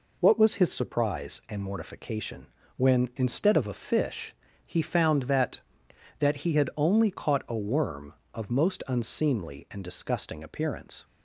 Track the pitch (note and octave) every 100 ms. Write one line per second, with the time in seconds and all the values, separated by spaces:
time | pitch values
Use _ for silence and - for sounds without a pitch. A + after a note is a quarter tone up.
0 | _ _ F3+ A3+ G#3+ - F3 - A#2+ -
1 | A2 D#2+ C#2+ - - G#2 G2 G2 - -
2 | - A2 - - - _ _ - C3 B2+
3 | B2 - B2+ - G#3 F#3 G#2 - - A3+
4 | - - - _ _ _ _ E3+ - F3
5 | D#3+ D3 B2 C3+ B2+ - _ _ _ -
6 | - _ C#3+ D3 E3+ D3+ C#3+ - D#3 G#3+
7 | A3 - - C#3+ - A#2 G2+ C#3 G#2+ C#2+
8 | D2 - _ - G2+ B2 F3 - - B2
9 | A2+ - D#3 A#2 E2 C#2+ - G2+ F#2 -
10 | - B2 - D#2 D#2 - D#3 D#2+ - -
11 | - _